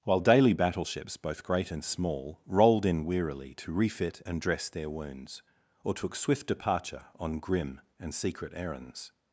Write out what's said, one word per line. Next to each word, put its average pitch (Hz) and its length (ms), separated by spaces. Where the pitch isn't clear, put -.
While 95 160
daily 117 340
battleships 90 600
both - 280
great 92 280
and 78 140
small 78 600
rolled 104 400
in 80 180
wearily 76 520
to - 160
refit 92 520
and 85 160
dress 85 280
their 78 200
wounds, 71 540
or 101 100
took - 220
swift - 320
departure - 600
on 80 220
grim 76 400
and 80 160
secret 87 400
errands. 71 560